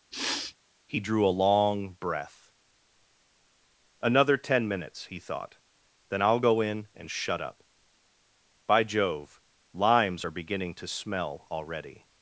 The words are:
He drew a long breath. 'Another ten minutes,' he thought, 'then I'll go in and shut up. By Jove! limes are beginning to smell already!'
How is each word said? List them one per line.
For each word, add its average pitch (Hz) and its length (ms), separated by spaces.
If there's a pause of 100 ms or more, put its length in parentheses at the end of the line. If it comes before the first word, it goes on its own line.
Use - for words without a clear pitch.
(880)
He - 140
drew 107 260
a 92 100
long 101 560
breath. 80 580 (1500)
'Another 135 360
ten 123 300
minutes,' 92 400
he 90 120
thought, - 380 (520)
'then 98 120
I'll 113 200
go 117 240
in 107 320
and 85 160
shut 87 320
up. - 200 (1040)
By 110 180
Jove! 95 580 (320)
limes 98 500
are 85 80
beginning 87 460
to 90 120
smell 87 600
already!' 78 560 (160)